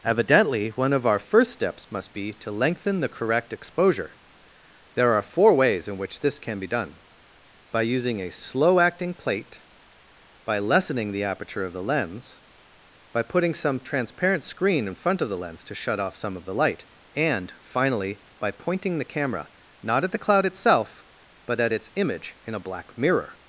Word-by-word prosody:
Evidently 105 +1 +4
one 130 +5 0
of 135 -3 +1
our 105 -3 +4
first 230 - +5
steps - - -5
must 100 -3 -8
be 105 +1 -6
to 105 0 -10
lengthen 175 - 0
the 130 - 0
correct 115 +1 -1
exposure. - - +1 0.8
There 120 -1 +5
are 105 - +4
four 180 - +6
ways 130 -4 +3
in 100 -1 -6
which 95 0 -7
this 145 -2 0
can 110 -3 -6
be 95 - -7
done, - - -3 0.8
by 115 0 +2
using 120 -1 -1
a 90 -2 -6
slow 160 - +3
acting 175 +1 +3
plate, - - -5 0.8
by 105 -2 0
lessening 110 - +2
the 100 0 -3
aperture 95 -1 -4
of 90 -2 -6
the 90 -1 -7
lens, 115 - -3 0.7
by 115 - +2
putting 170 +9 +1
some 145 -3 -1
transparent 140 - -1
screen 175 - +1
in 95 - -7
front 175 - 0
of - - 0
the - - -4
lens 85 -2 -10
to - - -10
shut 105 - -2
off 95 -2 -4
some 105 -3 -6
of 90 - -13
the - - -7
light, - - +1 0.3
and, 140 - 0
finally, 120 -7 -1 0.2
by 105 - -1
pointing 180 - -3
the 140 - -3
camera, 140 -6 -4 0.3
not - - +2
at 185 - 0
the - - -2
cloud 200 -2 +4
itself, 190 +1 +2 0.4
but 120 -1 -2
at 115 -1 +3
its 110 - -3
image - - -3
in 115 - -8
a 105 - -4
black 90 -2 -11
mirror. - - +1
120 Hz, 185 wpm, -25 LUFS, 100-165 Hz, 0.8 s, four